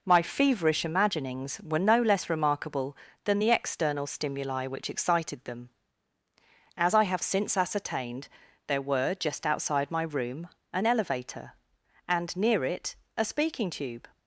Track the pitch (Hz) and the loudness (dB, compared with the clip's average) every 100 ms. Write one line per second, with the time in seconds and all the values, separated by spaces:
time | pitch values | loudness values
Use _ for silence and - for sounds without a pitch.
0 | - 175 - - 277 220 160 151 160 170 | 6 4 4 2 2 4 2 2 0 2
1 | 208 165 135 127 135 - 156 156 202 233 | 2 0 -2 -4 -6 -10 -2 2 4 4
2 | 226 196 - 160 147 147 151 139 135 - | 4 2 2 0 2 0 -2 -4 -4 -8
3 | - _ - 202 214 226 - - 156 147 | -20 _ 0 2 4 2 0 -2 0 0
4 | 143 - 143 139 135 131 131 131 - - | -4 -4 -4 -4 -4 -4 -4 -6 -6 -4
5 | - 170 160 135 - 120 123 _ _ _ | 2 2 0 -10 -10 -10 -12 _ _ _
6 | _ _ _ _ _ _ _ - 175 214 | _ _ _ _ _ _ _ 0 4 6
7 | 196 180 - 196 208 196 180 202 - 147 | 4 0 0 0 0 0 0 -2 -4 -4
8 | 123 123 - - - _ - 139 139 135 | -4 -8 -10 -20 -20 _ -2 -2 2 0
9 | 135 190 151 - 151 - - 143 143 160 | 0 0 -4 -2 -2 0 0 0 0 -2
10 | 165 147 120 139 170 _ _ 180 220 - | -2 -2 -2 -6 -10 _ _ -2 2 2
11 | 202 127 123 - 127 - _ _ _ _ | 0 -2 -4 -12 -14 -20 _ _ _ _
12 | - 175 170 180 220 208 131 180 - - | -2 -2 -2 0 2 2 0 -4 -8 -14
13 | _ - 226 - 311 - 190 - 135 117 | _ -4 -4 0 -2 -2 -4 -4 -6 -8
14 | - _ | -14 _